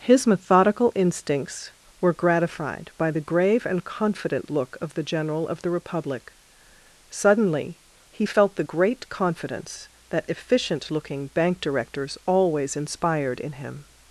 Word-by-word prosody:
His 255 +2 +6
methodical 200 +3 +5
instincts 160 -7 -1 0.3
were 180 - +4
gratified 170 -3 0
by 160 -1 +1
the 160 0 -2
grave 185 +9 +2
and 180 -2 -2
confident 190 - -3
look 130 -4 -3
of 165 -4 -8
the 160 - -2
general 155 +1 -2
of 170 -1 -6
the 180 - -2
Republic. 165 -7 -5 0.8
Suddenly 200 -6 +3 0.3
he 215 - -2
felt 205 -1 +4
the 170 - -1
great 185 - 0
confidence 180 -4 -4 0.2
that - - -2
efficient 245 - -1
looking 145 -3 -5
bank 175 +4 +1
directors 140 -1 -3
always 165 -7 +2
inspired 150 -3 -2
in 150 - -7
him. 145 +1 -12
170 Hz, 135 wpm, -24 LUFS, 150-190 Hz, 0.8 s, His